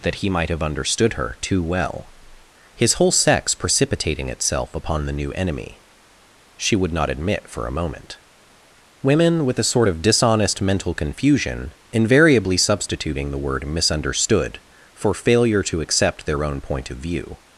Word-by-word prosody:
That - - -2
he 100 - -3
might 85 -3 -1
have 85 -2 -4
understood 75 -1 0
her - - -6
too 95 -2 -1
well, 85 0 -4 0.6
his 120 -1 +4
whole 180 +1 +3
sex - - +4
precipitating 65 - 0
itself - - -2
upon 75 -3 -5
the 70 - -6
new 70 -1 -6
enemy, 90 -7 -6 0.7
she - - +1
would 95 -3 -1
not 75 -5 -2
admit 65 - -4
for - - -8
a - - -8
moment; 80 +1 -8 0.8
women, 160 +3 +3
with 125 -2 -1
a 115 - +3
sort 115 -5 +3
of 80 -5 -2
dishonest 110 0 +3
mental 95 -3 -1
confusion, 75 - -1 0.2
invariably 115 - +5
substituting 70 -4 0
the 70 0 -7
word 70 -1 -4
misunderstood 80 0 0 0.3
for - - -1
failure 120 -4 +3
to 85 -3 -3
accept 75 - +1
their 75 -1 -2
own 70 -2 -6
point - - -7
of 60 - -12
view. 85 +5 -8
85 Hz, 155 wpm, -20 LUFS, 75-110 Hz, 0.8 s, invariably